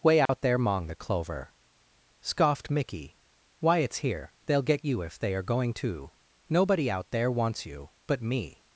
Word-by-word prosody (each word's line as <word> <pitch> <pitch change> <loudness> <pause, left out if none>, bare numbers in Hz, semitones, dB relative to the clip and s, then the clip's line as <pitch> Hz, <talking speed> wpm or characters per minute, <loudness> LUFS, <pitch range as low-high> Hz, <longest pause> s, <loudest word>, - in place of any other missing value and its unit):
"'Way 160 -1 +8
out 135 -2 +3
there 125 -2 +4
'mong 100 -8 +1
the 80 - -8
clover?" 85 -8 -5 0.7
scoffed 145 -1 +2
Mickey. 130 - -3 0.4
"Why 165 +2 +5
it's 130 -6 0
here 125 - -4
they'll 140 -1 +3
'get' 145 +3 +2
you 135 -8 0
if 80 -1 -9
they 95 - -1
are 95 - -2
going 120 +3 0
to. 75 -10 -5 0.4
Nobody 180 -3 +4
out 95 -1 -4
there 120 +1 +1
wants 115 -2 -1
you, 70 0 -13 0.2
but 140 -4 0
me." 115 - -4
120 Hz, 180 wpm, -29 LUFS, 95-145 Hz, 0.7 s, Way